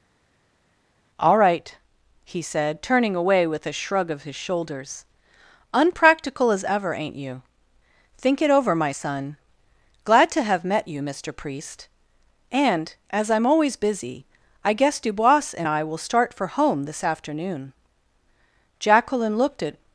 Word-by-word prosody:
"All - - +5
right," 180 -7 +2 0.5
he 175 - -8
said, 155 -1 -3
turning 245 -6 +1
away 180 +1 +3
with 155 0 -5
a 155 - -5
shrug 190 +3 -2
of 145 -2 -7
his 145 -3 -12
shoulders. 155 -3 -7 0.7
"Unpractical 320 -7 +4
as 195 -3 -1
ever, 195 -5 -2
ain't 150 -3 -8
you? 130 -2 -11 0.7
Think 270 +4 0
it 305 - +3
over, 280 -10 +4
my 155 -4 -1
son. 140 0 -7 0.7
Glad 235 +10 +6
to 315 - +1
have 190 -7 -1
met 205 +4 -1
you, 150 -5 -9
Mister 145 +2 -8
Priest, 145 0 -12 0.6
and 240 - +1 0.2
as 215 +3 -2
I'm 220 +1 +2
always 295 -3 +3
busy 135 - -5 0.4
I 205 - +3
guess 280 +6 +1
Dubois 255 +5 +3
and 170 -2 -4
I 155 0 0
will 155 +1 -6
start 235 +8 0
for 195 - -6
home 280 - 0
this 155 +5 -9
afternoon." 155 -3 -6 1.1
Jacqueline 220 0 +3
looked 275 -3 -1
at 155 -2 -5
185 Hz, 145 wpm, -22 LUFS, 155-240 Hz, 1.1 s, Glad